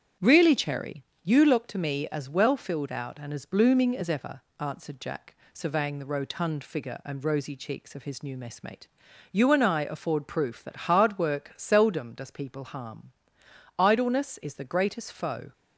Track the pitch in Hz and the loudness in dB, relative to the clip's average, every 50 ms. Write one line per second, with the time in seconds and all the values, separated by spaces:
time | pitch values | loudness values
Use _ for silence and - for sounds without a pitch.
0 | _ _ _ _ 180 220 285 339 349 330 277 - - 156 131 - - - - 147 | _ _ _ _ 4 6 8 8 8 6 4 4 0 -4 -4 -6 -6 -8 -12 -14
1 | - _ _ _ _ 170 226 277 311 302 262 233 233 - - 190 170 151 139 143 | -18 _ _ _ _ 4 6 6 8 6 6 2 0 -4 -6 -4 -2 -2 -2 -2
2 | 147 - - 151 131 131 151 180 208 247 285 254 - - 175 151 143 135 131 123 | -4 -4 -6 -8 -8 -4 0 2 4 4 2 0 -4 -4 -4 -4 -4 -4 -6 -8
3 | 120 123 - 147 147 - 147 139 - _ - 196 226 247 262 254 254 247 247 - | -8 -10 -12 -12 -10 -8 -8 -8 -8 _ 2 4 4 6 6 4 2 0 0 -2
4 | 175 165 160 139 - - - - _ _ _ - 147 143 135 - - - 143 131 | -2 -4 -4 -4 -4 -10 -14 -14 _ _ _ -6 -6 -6 -6 -8 -12 -14 -14 -10
5 | - 127 135 139 _ - _ _ _ _ _ - - 151 139 156 147 147 143 143 | -8 -10 -10 -10 _ -18 _ _ _ _ _ -8 -6 -4 -2 -2 -2 -2 -6 -8
6 | 139 135 147 139 139 - - - 175 165 156 143 - - - 156 - 131 120 - | -6 -4 -4 -4 -4 -6 -4 -4 -2 -2 -2 -4 -8 -6 -8 -8 -6 -6 -10 -10
7 | _ 147 139 139 127 156 151 147 139 - 143 127 - - 143 - _ - - 131 | _ -8 -8 -4 -2 0 0 0 -2 -4 -12 -12 -8 -8 -8 -8 _ -14 -16 -10
8 | - 143 131 - - 139 131 127 127 117 - - - - - _ - _ _ _ | -10 -8 -10 -8 -8 -8 -8 -8 -10 -12 -12 -12 -12 -14 -14 _ -20 _ _ _
9 | _ - - - - _ - 190 240 262 294 285 247 196 170 151 147 - - - | _ -20 -20 -20 -20 _ 2 4 4 6 6 4 4 2 2 0 -2 -4 -8 -6
10 | - 170 156 151 143 - - 160 147 120 120 - _ - - - - - 170 185 | -4 -2 -2 -2 -4 -4 -2 -2 -2 -2 -4 -10 _ -16 -14 -10 0 4 4 6
11 | 214 220 202 185 165 151 143 143 _ - - - - - 214 208 220 226 175 151 | 6 4 2 0 0 0 0 -4 _ -14 -18 -18 -2 4 6 6 6 4 2 -4
12 | 120 117 117 120 135 - _ - 143 127 - 139 131 - - 135 120 113 110 110 | -8 -8 -10 -12 -12 -12 _ -10 -10 -10 -10 -12 -12 -10 -10 -10 -10 -10 -12 -14
13 | - - _ _ _ _ _ _ _ - - - _ _ _ - 180 202 220 220 | -18 -20 _ _ _ _ _ _ _ -20 -20 -20 _ _ _ 2 4 4 4 4
14 | 254 247 247 269 277 - - - - 151 - - 139 131 - 180 190 202 - 240 | 2 0 0 -2 -2 -4 -12 -10 -10 -10 -10 -10 -10 -4 0 0 0 0 -2 -8
15 | - - - - - 151 127 - - - _ _ _ _ _ | -14 -14 -10 -8 -6 -6 -6 -6 -10 -14 _ _ _ _ _